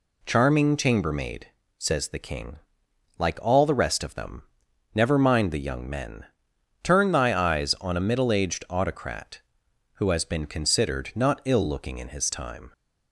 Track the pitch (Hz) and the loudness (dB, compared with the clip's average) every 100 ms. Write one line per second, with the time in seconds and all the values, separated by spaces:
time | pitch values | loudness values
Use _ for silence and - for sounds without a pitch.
0 | _ _ - 117 135 151 147 147 131 113 | _ _ 0 4 4 4 4 2 2 2
1 | 78 76 62 53 - _ _ _ - 76 | 0 -4 -6 -10 -14 _ _ _ -2 -2
2 | - 73 - 67 57 73 _ _ _ _ | -4 -10 -10 -10 -10 -16 _ _ _ _
3 | _ - 85 - 113 135 151 127 80 - | _ -4 -2 -2 4 4 6 2 0 -2
4 | 73 - 50 - - _ _ _ _ 104 | -6 -8 -12 -12 -18 _ _ _ _ 0
5 | 120 143 135 120 98 76 69 62 64 71 | 2 4 4 4 2 -2 -4 -8 -8 -8
6 | 58 53 - _ _ _ _ _ - 185 | -8 -14 -20 _ _ _ _ _ 2 2
7 | 202 160 123 92 90 78 71 - 92 87 | 4 2 2 2 2 0 -2 -4 -2 0
8 | 98 123 127 101 92 - - 90 90 - | 0 2 2 2 0 -4 -4 -2 -2 -4
9 | - 57 - - _ _ _ _ _ _ | -10 -10 -14 -20 _ _ _ _ _ _
10 | 101 85 - 82 76 80 78 104 101 67 | 0 0 0 -4 -4 -4 0 0 0 -2
11 | - 107 131 - 131 120 78 69 - 64 | -6 0 0 0 0 0 0 -4 -6 -10
12 | 62 71 - - 62 65 - _ _ _ | -10 -6 -4 -4 -10 -12 -18 _ _ _
13 | _ | _